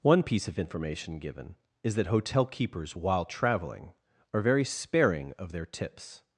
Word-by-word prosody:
One 165 +5 +8
piece 110 - 0
of - - -7
information 80 -2 -5
given - - -11 0.3
is 115 - 0
that 110 0 +1
hotel 115 +4 +3
keepers 95 - -5
while 90 0 +1
traveling 120 -6 -1 0.4
are 105 - +2
very 130 +5 +5
sparing 85 - +2
of 95 -3 -10
their 80 -1 -7
tips. - - -10
100 Hz, 160 wpm, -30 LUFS, 85-120 Hz, 0.4 s, One